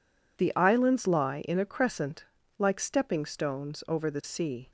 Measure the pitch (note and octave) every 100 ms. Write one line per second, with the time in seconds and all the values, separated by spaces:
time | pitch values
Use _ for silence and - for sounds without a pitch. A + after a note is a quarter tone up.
0 | _ _ _ _ F3+ - F#3 A#3+ B3+ B3+
1 | F#3+ E3 C3+ C#3+ - F3 G3 - B3+ -
2 | C#3+ D#3+ - _ _ _ G3 G3 - C#4
3 | C4 E3 D3 - D3 C3+ C#3+ D#3 - D#3+
4 | D#3 C#3+ - - E3 A#2+ B2+